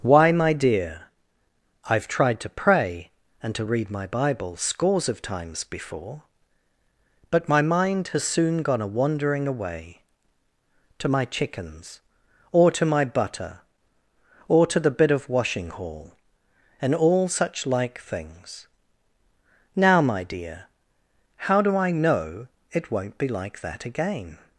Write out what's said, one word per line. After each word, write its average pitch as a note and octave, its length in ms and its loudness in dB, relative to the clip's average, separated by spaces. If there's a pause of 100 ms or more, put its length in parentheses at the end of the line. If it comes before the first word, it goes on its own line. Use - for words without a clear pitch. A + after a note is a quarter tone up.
Why, D3+ 280 8
my D#3+ 220 2
dear, G#2+ 560 0 (760)
I've A2 200 0
tried B2 320 0
to - 100 -10
pray G2+ 600 0 (320)
and A2+ 100 -4
to A2+ 100 -4
read A2 300 -2
my G2 140 -6
Bible A2+ 500 -2
scores F3+ 540 0
of G#2+ 120 -4
times E2+ 440 -8
before, F2+ 580 -12 (1040)
but D#3+ 200 0
my D3 120 6
mind F3+ 520 0
has D3 100 0
soon E3 380 0
gone C3+ 180 0
a G#2 80 -2
wandering C#3+ 580 0
away F2 540 -8 (1000)
to C#3+ 100 -2
my C3+ 160 2
chickens, - 760 -8 (540)
or F3 180 8
to - 140 -2
my D3 180 2
butter G2 560 -4 (880)
or E3 180 6
to E3+ 140 -2
the D3+ 120 2
bit D3 200 4
of C#3 160 0
washing A2 400 -2
Hall, D#2+ 480 -12 (680)
and C3+ 140 0
all F3+ 320 4
such - 380 -4
like B2 340 -2
things. E2 680 -12 (1080)
Now, F#3+ 240 6
my A2 240 0
dear, E2+ 460 -10 (680)
how G3 260 2
do G3 140 0
I F#3 160 0
know A#2+ 560 -2 (240)
it - 180 -6
won't G2+ 280 -4
be C#3 100 -2
like G2 320 -6
that D#2+ 240 -10
again?' B2 560 -6 (180)